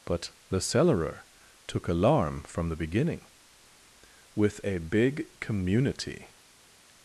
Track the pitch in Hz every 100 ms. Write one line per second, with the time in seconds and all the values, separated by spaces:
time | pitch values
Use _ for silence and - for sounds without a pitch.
0 | - 87 - - - 95 - 117 175 107
1 | 76 - - - - - - 101 - 85
2 | 107 151 78 69 - - 82 80 80 98
3 | 165 107 - - - - - - - -
4 | - - - - 104 - 101 92 80 107
5 | 127 151 - - - 104 90 107 135 -
6 | - - - - _ - - - - -